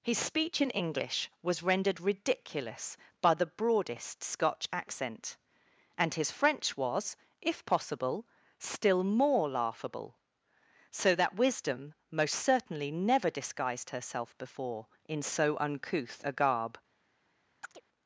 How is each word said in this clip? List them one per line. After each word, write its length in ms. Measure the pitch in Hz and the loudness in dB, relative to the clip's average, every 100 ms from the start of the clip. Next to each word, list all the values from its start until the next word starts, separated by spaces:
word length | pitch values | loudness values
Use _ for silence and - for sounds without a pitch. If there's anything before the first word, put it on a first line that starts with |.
His 140 | - 233 | 0 -2
speech 440 | - 311 320 - | 0 -2 -2 0
in 100 | 175 | 0
English 600 | 196 170 143 120 - - _ | 0 -2 -2 -2 -4 -6 _
was 200 | 170 170 | -2 0
rendered 380 | 175 185 190 170 | 2 2 2 0
ridiculous 960 | 180 196 - - - 151 117 113 - - - _ | -2 0 0 0 -2 -6 -6 -10 -12 -14 -20 _
by 140 | 175 | 4
the 120 | 156 165 | 4 2
broadest 800 | - 226 220 - 120 - - | 0 2 2 0 -6 -10 -12
Scotch 420 | - - 160 - - | -10 0 0 0 -6
accent, 640 | 180 - - 127 110 - - _ _ _ _ _ - | -6 -6 -6 -6 -6 -12 -14 _ _ _ _ _ 2
and 160 | 170 | 2
his 180 | 160 151 | 2 -2
French 440 | - 285 294 - - | 4 2 4 -4 -2
was, 420 | 127 143 - - _ _ | -2 -2 -4 -12 _ _
if 240 | 320 - - | -4 -4 0
possible, 600 | 175 - 139 127 175 - _ _ _ | 0 0 -2 -2 -2 -8 _ _ _
still 460 | - - 208 185 | -10 0 4 4
more 460 | 190 220 285 254 151 | 4 4 4 4 2
laughable, 680 | 131 117 - 131 113 107 _ _ _ _ _ _ _ _ | 2 0 -2 -8 -8 -12 _ _ _ _ _ _ _ _
so 240 | - 196 175 | 2 2 4
that 200 | 175 185 | 2 4
wisdom 580 | 262 - - 127 143 _ _ | 2 2 -4 -4 -8 _ _
most 240 | 156 151 | -2 0
certainly 560 | - - 262 - 151 143 | 0 2 2 2 -6 -4
never 400 | 160 196 262 180 | 0 2 4 2
disguised 600 | 143 - - 131 123 - | -2 -10 -4 -4 -4 -6
herself 460 | 127 - 127 120 _ | -8 -6 -6 -8 _
before 480 | 131 - 131 110 113 _ - | -12 -6 -6 -6 -10 _ -6
in 160 | 156 | -6
so 360 | 143 - 151 151 | -4 2 2 2
uncouth 640 | 147 139 - 170 120 - | -2 -4 -2 -4 -4 -6
a 80 | 143 | -6
garb. 460 | 131 139 120 113 - _ _ _ _ _ _ _ _ - - _ _ | 2 2 4 -2 -8 _ _ _ _ _ _ _ _ -18 -18 _ _